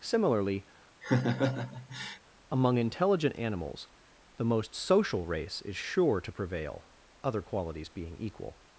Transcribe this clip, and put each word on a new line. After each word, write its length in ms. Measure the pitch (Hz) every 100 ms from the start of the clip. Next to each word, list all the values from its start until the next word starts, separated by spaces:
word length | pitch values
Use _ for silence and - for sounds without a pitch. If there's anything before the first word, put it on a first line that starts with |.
Similarly, 640 | - 226 190 110 98 98 - - - - - 127 120 - 135 127 120 - - - - - - - -
among 280 | 135 127 123
intelligent 580 | 117 - 190 190 147 -
animals, 500 | 113 95 78 - - - - - - -
the 80 |
most 280 | 117 113 107
social 540 | - - 190 202 98 85
race 340 | 80 73 -
is 120 | -
sure 460 | 95 - - 170 98
to 100 | -
prevail, 560 | - 92 87 76 50 - - - -
other 160 | 139 110
qualities 480 | - 104 82 80 78
being 260 | 98 82 90
equal. 420 | 110 - - - -